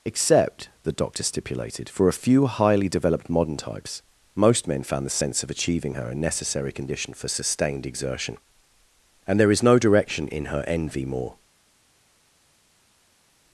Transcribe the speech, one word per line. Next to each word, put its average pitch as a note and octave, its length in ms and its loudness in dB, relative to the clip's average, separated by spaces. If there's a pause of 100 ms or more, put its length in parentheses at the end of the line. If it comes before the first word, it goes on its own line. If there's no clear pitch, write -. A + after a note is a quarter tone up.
Except," - 640 2 (120)
the D#2+ 100 -2
doctor - 300 -6
stipulated, A#1+ 680 -6
"for F#2+ 200 2
a E2+ 60 4
few C3+ 340 4
highly G#2 420 2
developed E2+ 400 0
modern E2 280 0
types, - 440 -12 (320)
most A2+ 340 4
men C#2+ 140 -2
found C2+ 240 -4
the - 140 -4
sense C#2 260 -2
of C2 60 -10
achieving D2+ 460 -4
her B1+ 160 -8
a B1+ 60 -8
necessary D2 560 -4
condition - 440 -8
for - 120 -10
sustained - 600 -4
exertion. C2 500 -6 (880)
And F#2+ 140 2
there G#2 120 8
is G#2 120 2
no A#2+ 160 8
direction G2+ 480 2
in D2+ 180 -6
her C#2+ 220 -4
envy D2+ 380 -4
more. B1+ 340 -8 (2250)